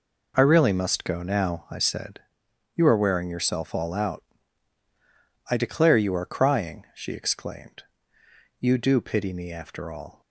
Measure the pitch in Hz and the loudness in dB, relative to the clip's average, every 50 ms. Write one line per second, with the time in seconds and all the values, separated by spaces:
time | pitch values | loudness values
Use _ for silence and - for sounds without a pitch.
0 | _ _ _ _ _ _ _ - 135 139 160 170 143 110 95 92 92 90 - - | _ _ _ _ _ _ _ 4 6 6 6 6 6 4 2 0 0 -2 -4 -4
1 | - - 85 85 87 92 101 101 95 90 87 85 - _ - 92 - - - - | -4 -6 -4 -4 -2 -2 0 0 0 0 -2 -6 -8 _ -6 -4 -4 -4 -4 -4
2 | - - - - _ _ _ _ _ _ _ _ _ _ _ - 165 151 117 104 | -8 -10 -14 -16 _ _ _ _ _ _ _ _ _ _ _ 2 4 4 4 4
3 | 104 98 92 87 87 87 85 87 - - 90 82 80 - - 92 82 85 87 101 | 2 2 2 0 -2 -4 -6 -4 -4 -4 -4 -4 -6 -4 -4 -4 -4 -2 -2 -2
4 | 104 98 80 - _ _ _ _ _ _ _ _ _ _ _ _ _ _ _ _ | -2 -4 -4 -8 _ _ _ _ _ _ _ _ _ _ _ _ _ _ _ _
5 | _ _ _ _ _ _ _ _ _ - 123 113 120 - - - 160 165 139 113 | _ _ _ _ _ _ _ _ _ -4 -2 -2 -2 -4 0 2 4 6 6 4
6 | 104 101 92 87 87 _ - - 131 139 143 117 90 80 80 87 - _ _ - | 4 0 -2 -2 -4 _ -2 0 0 2 2 0 -4 -6 -10 -14 -18 _ _ -12
7 | - - - - - - - - - 92 - - - - _ - _ _ _ _ | -10 -10 -10 -6 -6 -8 -8 -6 -8 -12 -12 -12 -18 -20 _ -20 _ _ _ _
8 | _ _ _ _ _ _ - _ _ _ _ _ - 123 127 123 - 135 135 123 | _ _ _ _ _ _ -20 _ _ _ _ _ 0 2 2 2 2 2 2 2
9 | - - - 107 92 95 90 90 87 87 85 82 82 - - - 82 82 80 76 | 0 0 -2 -2 -2 -2 -6 -6 -8 -8 -10 -10 -12 -12 -12 -10 -10 -8 -10 -10
10 | 73 71 - _ _ _ | -12 -14 -16 _ _ _